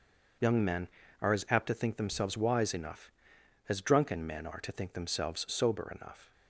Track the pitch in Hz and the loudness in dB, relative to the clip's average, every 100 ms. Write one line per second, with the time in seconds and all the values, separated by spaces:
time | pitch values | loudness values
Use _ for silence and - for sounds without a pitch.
0 | _ _ _ _ 117 117 101 87 90 - | _ _ _ _ 4 6 4 2 -4 -12
1 | - _ 101 104 - 117 - 113 117 104 | -20 _ 2 2 4 2 2 -2 -2 -2
2 | 104 - 98 107 110 123 107 90 78 - | -4 -2 -4 0 2 2 0 -2 -6 -12
3 | - _ _ - _ _ - 98 - 143 | -18 _ _ -20 _ _ -4 -4 4 4
4 | 147 85 80 78 80 82 - - 92 92 | 4 -2 -4 -6 -8 -8 -10 -6 -6 -6
5 | 87 - 80 85 - - 120 107 - - | -6 -2 -4 -4 -8 0 0 0 -8 -12
6 | - - - _ | -14 -16 -20 _